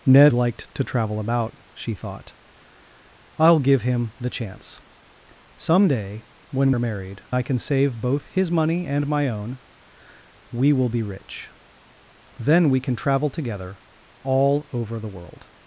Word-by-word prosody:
"Ned 140 Hz, +1 st, +9 dB
liked 120 Hz, -1 st, -1 dB
to 135 Hz, -, -1 dB
travel 110 Hz, -4 st, -2 dB
about," 115 Hz, +1 st, -2 dB, 0.2 s
she 115 Hz, -, -5 dB
thought. 95 Hz, -, -11 dB, 1.0 s
"I'll 160 Hz, 0 st, +7 dB
give 135 Hz, -2 st, +4 dB
him 120 Hz, -2 st, -1 dB
the 125 Hz, 0 st, -3 dB
chance. 110 Hz, -8 st, -8 dB, 0.8 s
Some 180 Hz, +5 st, +4 dB
day 110 Hz, -5 st, -3 dB, 0.3 s
when 135 Hz, 0 st, +2 dB
are 130 Hz, -, +2 dB
married 100 Hz, -5 st, -5 dB
I 125 Hz, -, +1 dB
can 125 Hz, 0 st, -1 dB
save 135 Hz, -3 st, 0 dB
both 135 Hz, +4 st, -1 dB
his 190 Hz, -3 st, -1 dB
money 165 Hz, +1 st, +1 dB
and 145 Hz, 0 st, -1 dB
my 145 Hz, -1 st, +1 dB
own, 115 Hz, +2 st, -6 dB, 0.9 s
we 130 Hz, +5 st, +3 dB
will 130 Hz, -3 st, +2 dB
be 115 Hz, 0 st, -1 dB
rich. 100 Hz, -2 st, -9 dB, 0.9 s
Then 155 Hz, +6 st, +4 dB
we 130 Hz, -1 st, +3 dB
can 130 Hz, -1 st, -2 dB
travel 140 Hz, +4 st, +1 dB
together 100 Hz, -, -7 dB, 0.4 s
all 140 Hz, +2 st, +2 dB
over 115 Hz, -2 st, -4 dB
the 110 Hz, 0 st, -7 dB
world." 90 Hz, -3 st, -15 dB
125 Hz, 150 wpm, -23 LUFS, 115-140 Hz, 1.0 s, Ned